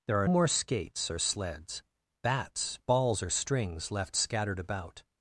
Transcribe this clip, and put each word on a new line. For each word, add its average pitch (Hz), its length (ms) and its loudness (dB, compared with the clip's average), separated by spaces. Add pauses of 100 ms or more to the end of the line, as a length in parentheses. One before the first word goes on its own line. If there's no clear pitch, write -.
There 101 160 4
are 95 60 6
more 175 200 6
skates - 640 -2
or 85 80 -2
sleds, 82 640 -4 (400)
bats, - 640 -2
balls, 123 360 4
or 113 80 -4
strings 95 600 -2
left 98 240 -4
scattered 104 460 0
about. 95 420 -8 (200)